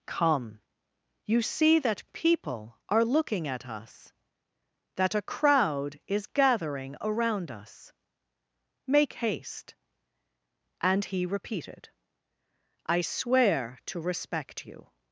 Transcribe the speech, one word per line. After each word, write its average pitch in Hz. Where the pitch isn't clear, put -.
Come, 127
you 226
see 311
that 233
people 127
are 226
looking 226
at 131
us, -
that 185
a 208
crowd 160
is 202
gathering 156
around 214
us. -
Make 285
haste!" -
And 190
he 180
repeated, -
"I 175
swear 170
to 175
respect -
you." -